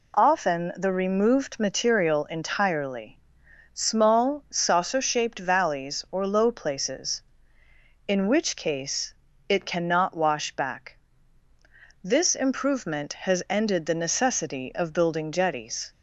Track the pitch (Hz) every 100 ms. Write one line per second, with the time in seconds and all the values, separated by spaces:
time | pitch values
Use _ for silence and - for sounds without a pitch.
0 | _ - 240 320 - 170 175 185 190 185
1 | 185 190 208 269 269 - 208 - 240 226
2 | 165 151 147 165 156 - 202 156 139 123
3 | 107 - _ _ - - - - - 220
4 | 214 226 254 294 _ - - 175 180 262
5 | 254 240 233 226 180 185 175 143 135 143
6 | - 185 196 208 233 240 156 139 - -
7 | 160 - _ _ _ _ _ - _ _
8 | - 196 196 294 - - 170 139 139 -
9 | - _ _ _ _ 196 - 180 175 175
10 | 185 165 156 151 - - 135 120 - _
11 | _ _ _ _ _ _ _ - - _
12 | 185 269 349 - 269 254 269 262 - 151
13 | 147 - - 185 - 202 220 180 156 165
14 | 165 156 254 - 151 135 127 - 170 165
15 | 170 160 156 160 185 131 113 - - _